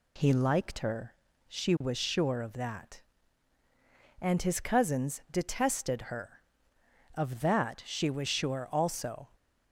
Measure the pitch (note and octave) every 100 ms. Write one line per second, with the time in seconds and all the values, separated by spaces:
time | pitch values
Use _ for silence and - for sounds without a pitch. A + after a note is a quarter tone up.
0 | _ - C#3+ C3 C3 D#3 - - A#2 A2+
1 | A2+ _ _ _ _ - - E3+ C3 A#2+
2 | - - C#3 B2 A2+ B2 A#2+ G#2 - -
3 | _ _ _ _ _ _ _ _ _ _
4 | - - F3+ F3+ F#3 F3 - A#3 G#3 C3+
5 | C#3 - - F3+ - - C4 - - A#2+
6 | - A#2+ F#2 - _ _ _ _ _ _
7 | _ - C#3+ A#2+ D#3 G#3+ A#2 - - -
8 | D3+ C3+ C#3 - D3 C3 B2+ D3+ E3+ -
9 | B2 A2+ A#2+ _ _ _ _